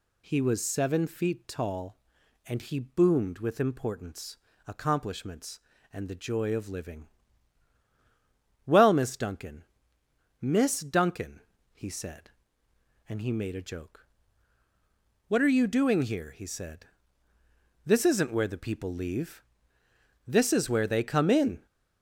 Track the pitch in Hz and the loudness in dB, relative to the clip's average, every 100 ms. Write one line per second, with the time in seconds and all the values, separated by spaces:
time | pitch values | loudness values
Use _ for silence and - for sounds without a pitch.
0 | _ _ - 147 127 113 - - 135 160 | _ _ -4 0 0 0 -2 -2 0 0
1 | 165 - 175 170 - - 110 92 92 _ | -2 -2 -4 -4 -8 -6 -4 -4 -10 _
2 | _ _ _ _ - 120 - 143 127 - | _ _ _ _ -8 -8 -4 -8 -4 4
3 | 180 160 95 90 113 - 135 127 117 101 | 6 6 0 -4 -4 -2 -4 -2 -6 -6
4 | 90 - - - _ _ - - 151 147 | -10 -12 -16 -16 _ _ -16 -6 -2 -2
5 | 107 92 98 80 - - _ _ _ 101 | -2 -8 -10 -12 -16 -18 _ _ _ -10
6 | 98 90 - 113 110 113 101 95 85 78 | -8 -8 -4 -2 0 -2 -4 -10 -10 -16
7 | 78 _ _ _ _ _ _ _ _ _ | -18 _ _ _ _ _ _ _ _ _
8 | _ _ _ _ _ _ - 170 226 160 | _ _ _ _ _ _ 4 8 8 6
9 | 127 - 107 92 92 76 _ _ _ _ | 0 -4 -8 -8 -12 -16 _ _ _ _
10 | _ _ _ _ 123 180 269 - 147 175 | _ _ _ _ 0 2 2 -2 0 2
11 | 175 170 73 71 _ _ _ _ 101 - | 2 0 -12 -12 _ _ _ _ -10 -8
12 | 92 76 - _ _ _ _ _ _ _ | -12 -14 -20 _ _ _ _ _ _ _
13 | - 110 117 113 98 92 92 87 73 - | -12 -6 -4 -2 -4 -6 -8 -12 -12 -20
14 | _ _ _ _ _ _ _ _ _ _ | _ _ _ _ _ _ _ _ _ _
15 | _ _ _ 220 285 262 233 240 269 190 | _ _ _ 2 4 4 4 4 4 4
16 | 123 101 76 - 95 - 85 80 - _ | 2 -4 -6 -12 -12 -8 -10 -12 -20 _
17 | _ _ _ _ _ _ _ _ 151 233 | _ _ _ _ _ _ _ _ 2 4
18 | 349 233 135 113 107 92 117 107 95 90 | 4 2 2 0 -2 -4 -6 -6 -6 -4
19 | 92 101 165 - _ _ _ _ _ _ | -4 -4 -6 -14 _ _ _ _ _ _
20 | _ _ - 165 247 262 135 117 110 110 | _ _ 0 2 4 0 2 0 2 0
21 | 120 151 160 285 - 85 _ _ _ _ | 0 2 4 4 2 -2 _ _ _ _